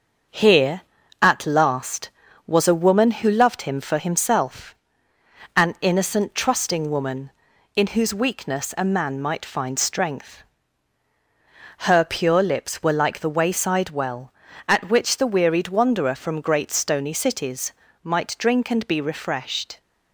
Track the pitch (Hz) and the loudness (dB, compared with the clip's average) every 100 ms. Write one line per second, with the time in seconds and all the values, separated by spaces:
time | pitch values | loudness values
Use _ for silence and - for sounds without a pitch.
0 | _ _ _ - 214 170 135 185 _ _ | _ _ _ 2 6 6 4 -2 _ _
1 | _ _ 196 - 160 147 151 127 - - | _ _ 2 4 0 4 4 0 -6 -10
2 | - _ _ _ - 165 180 170 185 190 | -12 _ _ _ 0 2 4 4 6 6
3 | 226 214 220 214 240 - - 139 - 151 | 4 4 0 4 2 2 -6 -6 -4 -4
4 | 175 175 - 220 131 - - _ _ _ | -2 -2 2 0 0 -8 -20 _ _ _
5 | _ _ _ - - - 170 - 190 180 | _ _ _ -20 -4 0 0 2 0 2
6 | 185 214 202 - - 247 - 160 151 147 | 0 -2 -2 -2 0 0 -2 -4 -2 -2
7 | 135 131 135 _ _ _ _ - 202 220 | -4 -6 -12 _ _ _ _ -2 0 0
8 | 220 202 262 - - 139 - - 190 190 | -2 -2 -4 -4 -6 -6 -6 -4 0 0
9 | 147 135 143 160 - 151 131 131 - - | -2 -4 -4 -6 -6 -6 -4 -4 -4 -2
10 | 175 139 - - _ _ _ _ _ _ | -4 -4 -14 -20 _ _ _ _ _ _
11 | _ _ _ _ _ - - - - 175 | _ _ _ _ _ -20 -20 -6 2 4
12 | 165 - 170 170 196 139 - - 160 151 | 2 0 2 2 2 -2 -6 -4 -2 0
13 | 147 - 160 151 165 185 185 185 180 147 | 0 -2 -4 0 -2 -2 -2 -2 -2 -4
14 | 131 123 131 _ - - - 190 175 233 | -6 -8 -14 _ -20 -12 0 0 2 0
15 | - - 262 196 170 165 180 190 247 214 | 2 -2 0 2 2 2 0 0 2 2
16 | 135 131 - 160 147 151 - - - 143 | -2 -2 -6 -4 0 -2 -2 -6 -2 -2
17 | 143 160 262 - 135 131 - _ _ _ | -2 -2 -4 -4 -8 -8 -10 _ _ _
18 | 165 170 - - 226 247 240 233 - 156 | -4 -4 -4 -4 0 0 0 -4 -2 -4
19 | 143 - - 139 - - - - _ _ | -4 -6 -6 -6 -6 -10 -10 -16 _ _
20 | _ | _